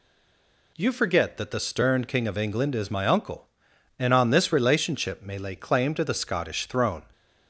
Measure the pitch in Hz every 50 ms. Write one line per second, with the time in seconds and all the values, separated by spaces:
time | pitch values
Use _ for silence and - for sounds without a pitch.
0 | _ _ _ _ _ _ _ _ _ _ _ _ _ _ _ - 170 247 240 -
1 | 240 180 175 165 113 95 - - 107 - - 107 - - - - 120 131 131 127
2 | 120 - - 127 117 110 92 104 107 107 98 113 135 147 135 113 104 98 104 98
3 | 95 110 156 214 - - 87 - - _ _ _ _ _ _ _ _ _ _ -
4 | 131 123 127 127 123 117 123 170 190 - 165 139 120 123 147 156 - - 151 -
5 | - 92 92 - 98 98 98 98 98 98 92 - - - 143 127 127 143 156 175
6 | 160 135 120 - - - 95 87 85 80 82 - - - - 127 123 110 87 71
7 | - _ _ _ _ _ _ _ _